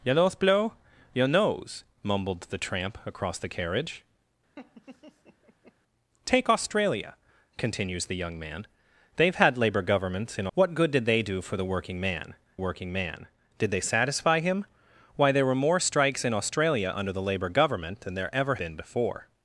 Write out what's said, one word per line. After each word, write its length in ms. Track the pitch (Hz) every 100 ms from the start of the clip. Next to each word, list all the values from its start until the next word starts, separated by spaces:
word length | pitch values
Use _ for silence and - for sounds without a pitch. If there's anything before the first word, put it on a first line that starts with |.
"Your 120 | 123
nose 180 | 147 180
blow 400 | - 190 196 220 - _ - -
your 140 | 123 131
nose," 560 | 170 202 87 - - _ _
mumbled 460 | 101 101 98 87 -
the 80 | 95
tramp 400 | - 98 95 - -
across 320 | - 95 -
the 120 | 92
carriage. 520 | - 85 101 165 - _ _ _ _ _ - - - - 254 302 _ _ _ _ _ - _ _ _ _ _ -
"Take 240 | 254 240
Australia," 640 | 220 - 208 208 110 - - _ _ _ -
continues 480 | 120 - 95 90
the 120 | - 92
young 220 | 87 82
man; 280 | 80 78 107 _ _ _ _ -
"they've 200 | 175 -
had 200 | 175 123
Labour 240 | 110 101
Governments 560 | 92 101 92 92 113 -
in. 100 | 95
What 220 | 180 185
good 160 | 160 165
did 160 | 139 117
they 160 | 113
do 180 | 104 95
for 160 | - 98
the 80 |
working 340 | 92 92 - 90
man 360 | 95 85 - - _ -
working 340 | 92 85 92
man? 360 | 95 87 - - _ _ _
Did 120 | 107
they 120 | 95
satisfy 580 | - 113 127 139 165 160
him? 240 | 170 190 202 _ _ - _ -
Why, 160 | 143
there 120 | 139 131
were 220 | 131 143
more 100 | 180
strikes 460 | - 151 139 131
in 80 | 127
Australia 580 | 107 - - 160 135 92 95
under 160 | 98
the 160 | 95 98
Labour 220 | 95 92
Government 500 | 90 156 110 80 98
than 140 | 98
there 200 | 92 92
ever 220 | 131 139
been 220 | 113 82 80
before." 500 | - 123 117 - - _